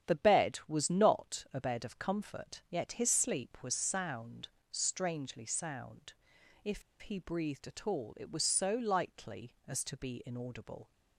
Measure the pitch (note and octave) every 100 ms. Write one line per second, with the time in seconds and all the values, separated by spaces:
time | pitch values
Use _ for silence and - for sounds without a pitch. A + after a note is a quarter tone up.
0 | - E3 G#3 F3+ G2 - - D#3 - F3+
1 | G#3 B2 - - - C3+ B2+ A#2+ A#2+ -
2 | - G#3 G3+ - - - _ F3 C3+ -
3 | A#3+ - - E3 A#2 - B2+ - - F#3+
4 | F3+ A#2+ A#2 A#2 - _ _ - - -
5 | F3+ D#3+ C3 - A2+ - E3 C3 A#2 -
6 | - - _ - - - G#3 G3+ - _
7 | - G3 - E3+ D#3 C3+ - - G#3+ E3+
8 | G#2+ - - D#3+ - - F#3+ A#3 A3 F#3
9 | D#3 - - G#2 A#2+ _ - C3+ - C3+
10 | C3 A#2+ - B2 B2 A#2 - - A2+ _
11 | _